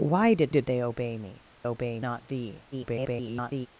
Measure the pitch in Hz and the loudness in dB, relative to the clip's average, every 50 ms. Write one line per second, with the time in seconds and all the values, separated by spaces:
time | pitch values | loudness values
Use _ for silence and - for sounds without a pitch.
0 | - 147 165 190 220 233 220 165 156 139 147 147 127 - 127 123 123 120 113 - | 2 4 4 6 6 6 8 6 4 4 4 2 4 4 0 0 0 -2 -2 -2
1 | 123 117 113 110 107 95 - - - - - - - 120 117 - 127 120 117 113 | -4 -4 -4 -6 -8 -10 -12 -16 -20 -20 -20 -6 -4 -4 -4 -2 -4 -4 -4 -4
2 | 117 123 120 117 - - 139 127 120 107 95 - - - 139 131 120 - 117 117 | -4 -4 -6 -6 -8 -8 -6 -6 -6 -8 -10 -14 -14 -10 -8 -8 -4 -4 -2 -2
3 | 131 127 123 120 123 110 117 120 123 120 143 135 123 - - | -2 -2 -4 -4 -4 -6 -4 -6 -4 -4 -4 -6 -6 -6 -10